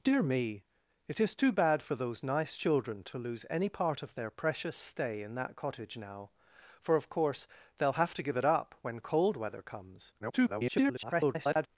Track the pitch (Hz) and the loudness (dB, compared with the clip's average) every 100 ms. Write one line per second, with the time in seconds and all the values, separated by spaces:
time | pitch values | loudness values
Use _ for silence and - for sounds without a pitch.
0 | - 269 151 131 117 104 _ _ _ _ | 4 4 4 2 0 -6 _ _ _ _
1 | - - 214 - 269 202 165 151 - 120 | -8 0 0 4 2 4 4 4 0 -2
2 | 123 113 135 147 156 - 175 143 120 101 | -2 -4 -2 -2 -2 -2 2 2 2 -8
3 | 92 127 120 117 - 165 185 - 170 143 | -8 -6 -6 -6 -4 -2 -2 0 0 0
4 | 143 - 113 - 160 151 170 - - - | -6 -6 -8 -2 -2 0 -6 -8 -10 -4
5 | 131 107 104 123 131 - 147 127 107 120 | -4 -4 -6 -6 -6 -4 -6 -6 -10 -10
6 | 101 101 101 _ _ - - - - 160 | -10 -12 -14 _ _ -20 -20 -12 2 2
7 | - 170 151 131 - - - _ 143 135 | 2 0 0 0 -10 -20 -20 _ 0 2
8 | 170 - 135 123 139 156 - - - 117 | 0 0 -2 2 4 4 0 -8 -8 -8
9 | - 160 190 151 110 113 - 110 92 92 | 0 2 2 0 -6 -8 -12 -12 -12 -18
10 | - _ 110 - 247 107 120 - 269 - | -20 _ -4 2 2 2 0 2 2 0
11 | - 170 151 156 - 156 156 | -2 2 2 2 0 0 0